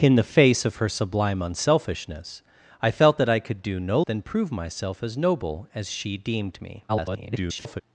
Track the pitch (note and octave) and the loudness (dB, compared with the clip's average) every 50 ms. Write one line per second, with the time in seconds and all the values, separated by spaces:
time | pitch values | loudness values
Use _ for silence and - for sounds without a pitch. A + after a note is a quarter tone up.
0 | D3 C3+ C3 A#2 G#2+ - - E3 C#3+ C3 A#2+ - - A2+ - - A2+ G#2 - - | 8 8 6 6 4 4 6 6 8 8 6 4 0 -4 -2 -2 -4 -4 -2 -4
1 | A2 F#2 G#2 G#2 G#2 G2+ G2 F#2+ F2 F2 F2 - - D3 D#3 D#3 - - E2+ - | -4 -2 0 0 0 0 0 -2 -4 -6 -6 -2 2 2 2 2 2 -4 -8 -8
2 | - - D#2 D2+ - - - - _ _ _ _ _ _ - _ - A2+ - - | -8 -12 -12 -14 -14 -16 -20 -20 _ _ _ _ _ _ -10 _ -2 -2 2 6
3 | D#3 D3+ D3 - C3+ A#2 A2+ A2+ - - A2 G2 - G#2 F#2+ F#2 F2+ F#2 G2+ C#3 | 6 6 6 4 2 2 2 0 0 -4 -8 -6 -4 -4 -4 -4 -2 0 0 0
4 | F3 - A2 G#2+ - - - A3 A3 E3 C3 F#2 E2 E2+ - - G#2+ G2 G2 _ | 0 0 -2 -6 -4 -4 -4 -4 -2 -2 -4 -6 -6 -8 -8 -6 -6 -6 -6 _
5 | A#2+ A#2 A2 C3 E3 F3+ F3+ B2+ G2 D#2+ D2+ E2+ B2 _ _ A2 G2+ - - - | -8 -8 -4 -2 0 0 0 0 -4 -6 -6 -8 -10 _ _ -10 -10 -8 -10 -8
6 | - G#2+ G2 G2 - - A2+ A2 G2+ F#2+ - - F#2+ F#2 F2+ - _ - G#2+ - | -6 -6 -8 -6 -4 -4 -4 -2 -4 -6 -8 -10 -16 -16 -16 -18 _ -4 -4 -4
7 | D#2+ F2 F#2+ - - - - - F2+ E2+ - - - - - F#2+ _ _ | -2 -4 -6 -8 -8 -10 -6 -4 -4 -6 -6 -8 -12 -12 -12 -12 _ _